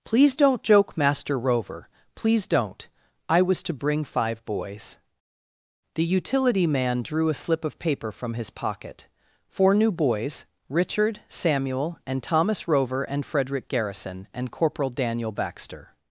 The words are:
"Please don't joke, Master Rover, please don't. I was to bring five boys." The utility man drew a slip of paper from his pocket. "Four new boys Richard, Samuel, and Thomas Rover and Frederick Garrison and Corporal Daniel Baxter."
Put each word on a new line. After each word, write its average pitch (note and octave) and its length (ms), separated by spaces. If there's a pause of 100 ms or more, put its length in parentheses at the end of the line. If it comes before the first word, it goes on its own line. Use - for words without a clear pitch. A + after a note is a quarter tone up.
"Please C4 320
don't C4+ 280
joke, G#3 340
Master C#3+ 420
Rover, A#2+ 480 (280)
please A3 320
don't. A2 400 (420)
I F3 120
was F#3 220
to E3 100
bring D3 300
five A#2 420
boys." G2+ 540 (960)
The E3 100
utility F#3+ 640
man B2+ 360
drew D#3+ 260
a D#3 40
slip D#3+ 300
of D3+ 160
paper C#3 320
from A#2 220
his A2+ 160
pocket. - 580 (400)
"Four F#3+ 260
new G#3+ 180
boys C#3 540 (240)
Richard, G#3 580
Samuel, C#3 800
and C3 180
Thomas F3+ 440
Rover C3+ 360
and C#3+ 220
Frederick C3+ 420
Garrison G2 680
and B2 180
Corporal D3 380
Daniel A#2 420
Baxter." F2+ 640 (160)